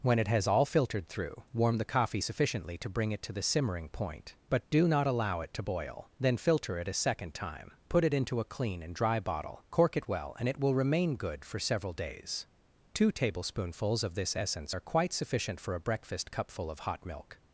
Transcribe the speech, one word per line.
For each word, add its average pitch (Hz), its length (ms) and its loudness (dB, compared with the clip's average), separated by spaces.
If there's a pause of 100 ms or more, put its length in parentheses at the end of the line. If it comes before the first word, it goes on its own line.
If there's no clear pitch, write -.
When 123 140 4
it 110 100 2
has 104 200 2
all 107 180 6
filtered 120 420 0
through, - 360 -6 (100)
warm 117 240 4
the 107 80 0
coffee 113 360 0
sufficiently 90 580 -2
to - 120 -6
bring 107 220 0
it 104 120 -4
to 95 100 -10
the 98 80 -2
simmering 92 480 0
point, - 480 -6 (100)
but - 220 0
do 165 180 6
not 143 200 2
allow 107 340 0
it - 140 -8
to 104 80 -4
boil; 87 580 -4
then 123 180 2
filter 151 400 2
it 87 100 -2
a 95 60 -2
second 101 400 -2
time, - 380 -8 (180)
put 170 160 4
it 147 80 2
into 131 260 0
a 110 60 -2
clean 95 380 -4
and 87 120 -8
dry 113 240 2
bottle, - 520 -4
cork 165 260 4
it 135 100 -2
well, 78 320 -2
and 117 80 0
it 135 120 -2
will 139 160 4
remain 143 400 2
good 76 280 -4
for - 160 -8
several 101 340 -2
days. - 520 -8 (480)
Two 214 180 6
tablespoonfuls 104 920 0
of 95 100 -2
this 92 240 -2
essence 90 380 -4
are 92 80 -4
quite 170 320 0
sufficient - 480 -2
for 104 160 -2
a - 40 -4
breakfast - 520 -4
cupful 85 400 -4
of 78 80 -8
hot - 260 -4
milk. 80 320 -10 (140)